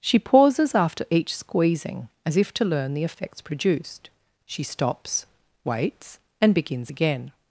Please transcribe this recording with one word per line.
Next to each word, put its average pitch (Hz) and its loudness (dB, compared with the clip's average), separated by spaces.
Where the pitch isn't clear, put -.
She - 2
pauses 277 4
after 175 0
each 170 0
squeezing 170 -2
as 156 -2
if 202 0
to 226 0
learn 143 -2
the 151 -4
effects - -8
produced; - -4
she - -10
stops, - -4
waits, 123 -4
and 214 6
begins 127 -4
again. 139 -4